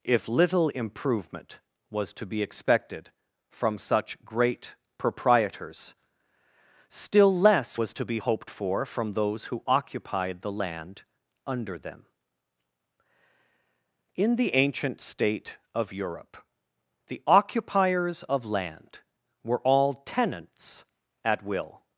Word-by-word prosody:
If 120 -2 +2
little 170 +7 +4
improvement 110 - -5 0.3
was 105 -1 -3
to - - -9
be 105 +2 -4
expected 105 - -1 0.4
from 110 -2 -2
such - - -1
great 120 +2 -1 0.2
proprietors, 115 -5 +1 1.0
still 200 -1 +5
less 180 - +4
was 115 -3 -3
to - - -4
be 115 -1 -3
hoped 110 0 -2
for 95 -2 -2
from 110 -3 -4
those 105 +1 -2
who - - -6
occupied 95 -1 -1
the 105 - -5
land 95 -3 -7 0.4
under 115 -9 -5
them. 70 - -13 2.1
In 215 +6 +3
the 240 - +1
ancient 135 0 +2
state 105 0 -3 0.2
of - - -2
Europe, - - -8 0.7
the - - -10
occupiers 190 -4 +4
of 135 -6 -2
land 95 -7 -5 0.4
were 120 +2 0
all 135 +1 +4
tenants 190 - -5 0.4
at - - +1
will. - - -6
120 Hz, 110 wpm, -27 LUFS, 105-165 Hz, 2.1 s, still